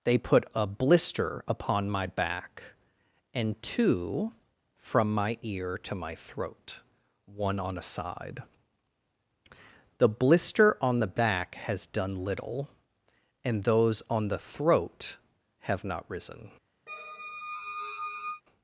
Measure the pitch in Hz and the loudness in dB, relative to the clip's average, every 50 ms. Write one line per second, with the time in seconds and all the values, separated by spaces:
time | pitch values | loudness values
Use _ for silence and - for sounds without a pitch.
0 | _ 123 123 120 - - 147 123 - - - 113 107 101 101 - 127 135 175 165 | _ 4 2 2 4 6 4 4 4 4 -2 -2 -2 -2 -2 0 6 6 6 6
1 | - - - - 92 80 - - - - 113 - - - 110 101 101 101 101 98 | 6 0 0 -2 -2 -2 -2 -8 -4 -4 -4 -2 0 0 0 0 2 0 -2 -2
2 | 95 92 - - 90 85 87 90 - - _ - - - - _ _ _ _ _ | -2 -2 -2 -2 -2 0 -2 -6 -8 -12 _ -20 -20 -20 -20 _ _ _ _ _
3 | _ _ _ _ _ _ _ 131 113 110 104 _ - - - - 240 190 117 90 | _ _ _ _ _ _ _ -2 0 0 -2 _ -6 -4 0 2 4 4 4 2
4 | 87 90 101 139 214 220 - _ _ _ _ _ _ _ _ _ _ - - 127 | 0 -4 -2 -4 -4 -4 -8 _ _ _ _ _ _ _ _ _ _ 0 2 2
5 | 110 107 107 104 101 107 120 - - 113 98 92 92 90 92 90 - - 107 95 | 4 4 0 0 0 -2 -4 -4 -6 -6 -6 -4 -4 -6 -6 -6 -6 -8 -6 -6
6 | 80 82 82 - - - - - 92 82 - _ _ - - - _ _ _ _ | -6 -8 -10 -12 -16 -14 -8 -8 -8 -8 -8 _ _ -18 -18 -18 _ _ _ _
7 | _ _ _ _ _ - 101 101 101 98 98 98 92 92 92 87 - - - - | _ _ _ _ _ -20 -8 -2 -2 0 0 0 -2 -4 -4 -4 -2 -2 -2 -2
8 | 82 87 - - - 50 - - - _ _ _ _ _ _ _ _ _ _ _ | -4 -6 -8 -8 -10 -10 -10 -12 -14 _ _ _ _ _ _ _ _ _ _ _
9 | _ _ _ _ _ _ _ _ _ - - - - - - - _ _ _ _ | _ _ _ _ _ _ _ _ _ -20 -20 -20 -20 -20 -20 -20 _ _ _ _
10 | 123 110 107 - 127 131 165 175 - - - - 214 208 - - - 127 123 120 | 4 4 4 4 6 6 6 6 6 0 4 6 6 6 6 2 0 2 2 2
11 | 113 95 - - 117 110 98 90 90 - - - - - 104 90 - - - 107 | 0 0 0 0 2 2 2 0 -4 -6 -10 -10 -6 -4 -4 -4 -4 -4 -4 -4
12 | 95 98 98 92 92 101 95 - - - 117 135 143 - _ _ _ _ _ _ | -2 -2 -4 -4 -2 -4 -4 -4 -4 -6 -6 -6 -8 -8 _ _ _ _ _ _
13 | _ _ _ _ _ _ _ _ _ 127 113 104 95 117 110 113 113 113 110 - | _ _ _ _ _ _ _ _ _ -2 -2 2 2 4 6 6 6 4 2 0
14 | - - 117 110 107 101 98 95 - - - - 143 165 165 101 85 - - _ | -2 -2 -2 -2 0 -2 -4 -4 -6 -14 -8 0 4 4 4 4 2 -2 -8 _
15 | - - - - _ _ _ _ _ _ _ _ - - 104 95 - 98 87 82 | -10 -10 -10 -16 _ _ _ _ _ _ _ _ -4 -4 -4 -2 -2 -6 -6 -6
16 | - - 104 - - - - - - - - _ _ _ _ _ _ 1077 1077 1077 | -8 -10 -10 -8 -8 -10 -10 -14 -16 -20 -20 _ _ _ _ _ _ -16 -14 -14
17 | 1077 1077 1077 1077 1077 1077 1077 1077 1077 1077 1077 1077 1077 1077 1077 1077 1077 1077 1077 1077 | -14 -16 -14 -14 -12 -12 -12 -12 -10 -10 -10 -10 -10 -10 -10 -10 -10 -10 -8 -8
18 | 1077 1077 1077 1077 1077 1077 1077 1077 _ _ _ _ | -8 -8 -8 -8 -8 -10 -10 -10 _ _ _ _